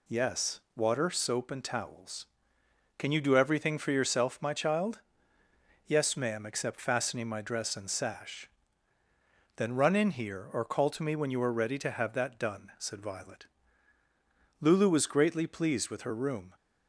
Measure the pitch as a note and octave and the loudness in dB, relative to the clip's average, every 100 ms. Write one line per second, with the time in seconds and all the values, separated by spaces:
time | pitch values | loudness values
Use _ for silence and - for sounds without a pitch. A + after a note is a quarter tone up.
0 | _ A#2 B2 F#2 - - _ - A2 A#2+ | _ -2 -2 -2 -4 -6 _ -2 0 2
1 | F3 - - B2 B2 C3+ - A#2+ E2 E2 | 0 -2 0 -2 -2 -10 -6 -6 -6 -14
2 | F#2 - - _ _ _ _ _ _ - | -14 -14 -14 _ _ _ _ _ _ -4
3 | C#3+ D3+ C#3 C3 C3+ D3+ D#3+ D3+ - C3+ | 0 2 6 6 6 2 0 -2 0 2
4 | C3 B2+ B2+ - D3 D3+ D#3+ D#3 G#3 A3+ | 2 2 0 0 -4 -2 0 0 -2 -6
5 | _ _ _ _ _ _ _ _ - D3 | _ _ _ _ _ _ _ _ 0 2
6 | D3 - B2 G#2+ G#2 - B2+ - - A#2+ | 2 -2 -2 -4 -6 -4 -4 -4 0 2
7 | - B2+ A#2 G#2+ G#2 A#2 G#2+ G#2+ G2 - | 0 -4 -4 -6 -4 -4 -4 -6 -4 -2
8 | B2 G2+ - - - _ _ _ _ _ | -2 -6 -12 -14 -16 _ _ _ _ _
9 | _ _ _ _ _ - A#2 B2+ D3 G3+ | _ _ _ _ _ -6 -4 4 4 6
10 | G#3 B2+ G#2+ F#2+ A#2 B2+ A2+ - C#3+ - | 2 0 -6 -8 -6 -4 -2 2 0 0
11 | D#3 D3+ C#3+ B2+ B2 A#2 A2+ C#3 C#3+ A#2+ | -4 -2 -2 0 0 0 0 -2 -4 -2
12 | A2+ B2+ C3 - A2+ G2+ - - - G2+ | -2 -2 -4 -2 -4 -4 -18 -10 -10 -8
13 | G2+ F#2 F#2 F#2 - _ _ _ _ _ | -8 -10 -14 -20 -20 _ _ _ _ _
14 | _ _ _ _ _ _ D3 F#3+ G3+ D#3 | _ _ _ _ _ _ 6 6 6 4
15 | - C#3+ D#3+ D#3+ E3 - E3 B2 - G#2+ | 4 4 4 2 -6 -2 0 0 -2 -6
16 | B2 A2 C#3 A#2 F2+ - _ _ | -6 -4 -4 -4 -10 -20 _ _